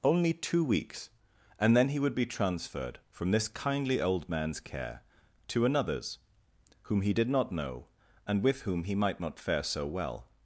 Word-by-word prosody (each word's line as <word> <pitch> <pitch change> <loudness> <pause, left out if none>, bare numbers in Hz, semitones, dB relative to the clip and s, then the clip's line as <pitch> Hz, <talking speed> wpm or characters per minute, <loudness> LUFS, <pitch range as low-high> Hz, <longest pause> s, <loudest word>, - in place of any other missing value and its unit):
Only 170 +1 +5
two 165 +1 +1
weeks, 130 - -1 0.5
and 110 +3 +7
then 125 +2 +6
he 145 +1 -1
would 140 -3 +1
be 125 - +2
transferred 90 - -3
from 85 - -3
this 110 +2 +3
kindly 135 +3 0
old 90 -4 0
man's 80 -2 -2
care - - -8 0.5
to 120 0 +3
another's, 140 +2 0 0.7
whom 100 -2 +1
he 100 +1 +2
did 115 +2 +2
not 135 -1 +2
know 65 -7 -5 0.4
and 100 -1 +1
with 135 +1 +3
whom 90 -5 -2
he 100 0 -2
might 100 -3 +1
not - - -6
fare - - 0
so 75 - -1
well. 75 - -5
110 Hz, 180 wpm, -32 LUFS, 90-135 Hz, 0.7 s, and